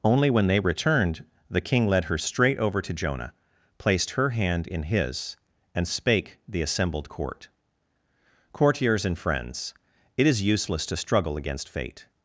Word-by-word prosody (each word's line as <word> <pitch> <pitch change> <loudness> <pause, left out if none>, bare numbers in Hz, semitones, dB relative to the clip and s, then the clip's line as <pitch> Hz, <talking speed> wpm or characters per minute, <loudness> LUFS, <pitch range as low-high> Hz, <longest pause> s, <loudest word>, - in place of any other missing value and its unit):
Only 130 +6 +5
when 110 -6 +4
they 95 +2 +4
returned, 95 - +1 0.3
the - - 0
King 120 -4 +2
led 95 -2 +3
her 85 - -1
straight 125 - +3
over 100 -3 0
to 90 - -7
Jonah, 70 -6 -5 0.4
placed 95 -3 +2
her 135 +2 +1
hand 90 -7 -1
in 85 -4 -6
his, 65 -4 -2 0.4
and 85 0 -1
spake - - +1
the - - -3
assembled 80 -6 -1
court: - - -8 1.0
"Courtiers 125 -8 +3
and 85 -3 -1
friends, 65 -9 -4 0.4
it 130 - +5
is 130 -10 +4
useless 100 -6 +1
to - - -3
struggle 75 - 0
against 70 -2 -6
Fate. - - -8
95 Hz, 155 wpm, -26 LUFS, 80-115 Hz, 1.0 s, Only